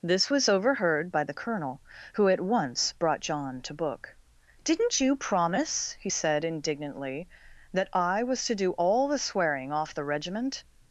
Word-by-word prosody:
This 185 +8 +3
was 280 -4 +4
overheard 190 - +3
by 150 -3 +1
the 145 - -7
Colonel, 145 - -5 0.3
who 205 -3 +4
at 185 - +4
once 180 - +1
brought 160 -4 0
John 140 -5 -5
to 150 - -9
book. 155 0 -6 0.5
'Didn't 455 - +3
you 270 +1 +4
promise,' 195 - 0
he 200 - -7
said, 160 -4 +1
indignantly, 150 -1 -5 0.5
'that 190 +1 0
I 185 +4 +2
was 250 0 -1
to 235 - +1
do 190 -3 0
all 200 +10 +3
the 290 0 +1
swearing 150 - -1
off 155 0 -3
the 150 - -5
regiment? 180 - -4
180 Hz, 165 wpm, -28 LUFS, 150-230 Hz, 0.5 s, was